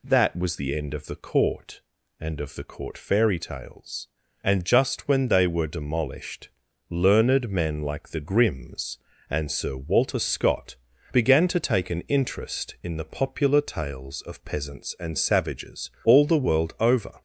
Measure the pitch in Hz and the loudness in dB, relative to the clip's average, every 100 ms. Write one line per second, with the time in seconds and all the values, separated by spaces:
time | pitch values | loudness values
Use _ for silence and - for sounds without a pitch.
0 | - 131 107 87 90 - 67 73 73 73 | 2 4 4 2 -2 -2 -2 -2 -2 -6
1 | - 76 - 143 92 - - - _ _ | -6 -10 -2 2 2 0 -12 -20 _ _
2 | _ _ 80 76 71 - 71 - 69 - | _ _ -6 -6 -6 -8 -12 -10 -10 -10
3 | - 101 110 87 - 69 58 - - - | 0 2 2 0 -4 -10 -10 -16 -14 -14
4 | - _ _ _ - 98 90 120 135 - | -14 _ _ _ 0 0 4 2 2 -6
5 | - 139 131 95 90 82 78 80 73 80 | 0 0 4 4 4 2 -2 -4 -4 -2
6 | 71 67 - - - _ _ _ _ 87 | -4 -6 -12 -16 -18 _ _ _ _ 2
7 | 95 104 120 135 117 95 80 76 73 73 | 4 6 4 2 2 0 0 0 -2 -4
8 | - 80 76 101 117 65 62 - - - | -6 -8 0 2 2 0 -10 -10 -10 -12
9 | _ _ _ 76 76 - 73 67 71 101 | _ _ _ -4 -2 -4 -4 -6 2 2
10 | 131 85 - - 110 67 - - _ _ | 2 -4 -4 0 2 0 -6 -20 _ _
11 | _ 127 117 135 180 175 - 104 - 85 | _ 0 4 4 4 -2 0 -2 0 -6
12 | - 139 131 - - - - - 87 80 | 0 0 0 -4 -8 -8 -10 -8 -6 -6
13 | 78 - 135 - 143 147 143 - 71 65 | -8 -4 -4 0 2 2 2 -6 -6 -6
14 | 67 - - - - 78 71 69 - - | -10 -10 -12 -12 -6 -6 -6 -10 -12 -8
15 | 85 76 - 98 80 69 - - - _ | -6 -4 0 0 0 -8 -10 -12 -14 _
16 | 113 131 147 160 98 80 82 - 117 127 | 6 6 6 2 2 2 0 0 2 2
17 | - - | -2 -14